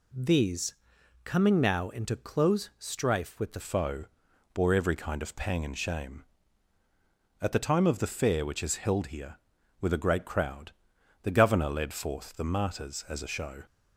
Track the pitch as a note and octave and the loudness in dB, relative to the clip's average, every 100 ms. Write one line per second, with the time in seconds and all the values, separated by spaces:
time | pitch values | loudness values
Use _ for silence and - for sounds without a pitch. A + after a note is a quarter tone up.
0 | _ C3 B2+ D#3+ G2+ F2 - _ _ _ | _ -6 2 4 4 0 -8 _ _ _
1 | _ _ - F3 G3+ F#3+ A#2 F2+ F2+ B2 | _ _ -2 4 6 6 4 2 -2 -6
2 | A2 A2+ - - D#3+ G3+ - _ - - | -4 -6 -4 2 4 2 -4 _ -12 -2
3 | C3 G#2+ E2 - G#2 F#2+ - G2 D2+ C#2 | 0 0 -2 -6 -6 -6 -2 0 0 -4
4 | D#2 _ _ _ _ - F2+ F#2+ F2 D#2+ | -10 _ _ _ _ 2 4 6 4 0
5 | - D2 D2+ - - F2+ D2 C#2 - E2 | -2 -4 -6 -6 -2 -2 -2 -6 -4 -4
6 | C2+ C#2+ - _ _ _ _ _ _ _ | -6 -14 -20 _ _ _ _ _ _ _
7 | _ _ _ _ G#2 A2 - D#3+ F#3 A2 | _ _ _ _ -2 -2 2 4 4 2
8 | G#2 - B2 D#2+ D2 C#2+ D#2 - A2+ G2 | -4 0 2 2 -2 -6 -6 -4 0 0
9 | F#2+ D2 C#2 - _ _ _ _ F#2 E2 | -2 -10 -12 -16 _ _ _ _ 0 2
10 | F2+ F2 - - D2 C2+ D2+ _ _ _ | 2 0 0 -2 -2 -6 -18 _ _ _
11 | _ _ G#2 F#2 A2+ G2+ D2+ D2 D2 - | _ _ -2 6 6 6 2 -2 -4 -4
12 | D#2 C#2 - - D#2+ G2 G2 - C#2+ C#2 | -6 -8 -10 -6 -2 0 -2 -4 -10 -12
13 | - D2 C#2+ - D2+ C2+ - _ _ | -10 -10 -8 -8 -8 -12 -20 _ _